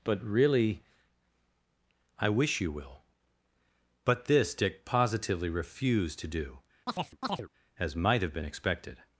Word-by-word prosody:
"But 105 -4 -1
really 115 -1 +4 1.3
I 105 - +2
wish 135 +5 +2
you 85 -4 -1
will." 70 -3 -13 1.0
But 125 0 +2
this 145 +2 +4
Dick 95 -2 -1
positively 115 -8 +1
refused 85 - -1
to - - -7
do, 75 -5 -6 1.2
as - - -3
might 110 +8 +4
have 90 -4 -2
been 80 -2 -5
expected. 75 0 -4
100 Hz, 115 wpm, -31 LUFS, 85-120 Hz, 1.3 s, really